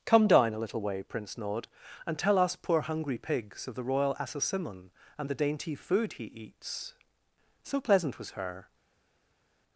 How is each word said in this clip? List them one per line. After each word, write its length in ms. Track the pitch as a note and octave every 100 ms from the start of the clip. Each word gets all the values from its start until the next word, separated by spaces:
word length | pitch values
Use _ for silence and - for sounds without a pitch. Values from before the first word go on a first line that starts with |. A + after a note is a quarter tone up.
Come 220 | - A3+ G#3
down 260 | D#3+ A#2
a 60 | A2
little 220 | A2 A#2
way, 220 | G2+ G2
Prince 340 | G2 A#2 G#2 -
Nod, 300 | G#2 G#2+ - _ - -
and 120 | - E3
tell 200 | F#3+ G3
us 180 | F3+
poor 260 | - - D#3+
hungry 360 | C#3+ D#3+ C#3+ A#2+
pigs 520 | - C#3+ G#2 - -
of 80 | A#2
the 80 |
royal 320 | B2 C3+ C#3 -
Assasimmon 720 | C3+ D3 - F#3+ C#3+ F#2 F#2 _ - -
and 100 | C#3
the 80 | C#3+
dainty 400 | D3 D3 - C#3+
food 380 | - G3 A3
he 100 | -
eats." 720 | G#2+ A#2 A2 _ - - - _ _ _ _ _ _ _
So 180 | - C#4
pleasant 360 | B3+ G3 E3 -
was 140 | G#2
her 380 | - F#2 F2+ - _ _ _ _ _ _ _ _ _ _